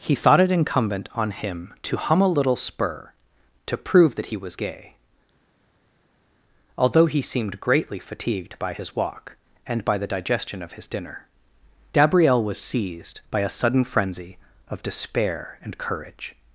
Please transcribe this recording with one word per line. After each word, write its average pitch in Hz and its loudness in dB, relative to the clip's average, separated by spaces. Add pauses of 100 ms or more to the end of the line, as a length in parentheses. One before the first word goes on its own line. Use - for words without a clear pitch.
He 147 2
thought 143 6
it 185 4
incumbent 117 0
on 110 0
him 92 -8
to - -4
hum 170 2
a 196 4
little 143 2
spur, - -6 (540)
to 117 -4
prove 170 6
that - -4
he 110 -4
was 92 -8
gay, 92 -8 (1800)
although 160 4
he 139 -2
seemed 110 -4
greatly 127 -2
fatigued - -6
by 92 -4
his - -10
walk - -4 (320)
and 117 -2
by 104 2
the 101 -2
digestion 101 -4
of 85 -14
his - -12
dinner. 87 -8 (640)
Gabrielle 147 4
was 101 -4
seized 92 -4
by 107 0
a 101 0
sudden 123 2
frenzy 92 -2 (300)
of 101 -8
despair - -4
and 107 -10
courage. - -10 (180)